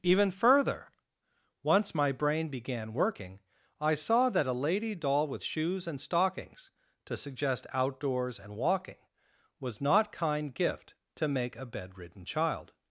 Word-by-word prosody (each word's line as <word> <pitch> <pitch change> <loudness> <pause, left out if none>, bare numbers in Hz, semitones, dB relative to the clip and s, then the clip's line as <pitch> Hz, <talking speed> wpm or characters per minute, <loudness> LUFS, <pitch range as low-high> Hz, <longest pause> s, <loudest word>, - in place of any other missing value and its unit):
Even 190 +2 +5
further! 245 +9 +4 0.7
Once 200 +1 +4
my 145 -3 +2
brain 150 +4 0
began 120 -4 -5
working 100 - -1 0.4
I 155 +1 +3
saw 230 +11 +4
that 150 - +2
a 130 - 0
lady 185 - 0
doll 150 -4 +1
with 140 - -7
shoes 175 +3 -2
and 150 -5 -4
stockings 190 - -1 0.4
to - - -5
suggest 135 -2 -2
outdoors 130 -2 -1
and 100 +1 -12
walking, 185 - -1 0.6
was 125 -4 -6
not 210 +9 +4
kind 150 -4 -2
gift 175 +6 -2 0.2
to 155 - 0
make 130 -3 -2
a 130 - -8
bedridden 95 -5 -11
child. 155 - -2
150 Hz, 145 wpm, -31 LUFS, 125-185 Hz, 0.7 s, Even